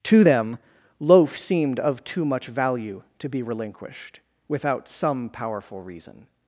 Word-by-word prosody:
To 220 0 +8
them 120 - +5 0.4
loaf 155 -1 +7
seemed 150 -9 -1
of 145 -3 -2
too 170 -4 -4
much 130 -3 -2
value 120 -6 -3 0.2
to 145 - -8
be 130 -2 -5
relinquished 110 -5 -10 0.3
without - - -3
some 130 -6 -3
powerful 105 -4 -9
reason. 90 -3 -18
125 Hz, 140 wpm, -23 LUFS, 110-150 Hz, 0.4 s, To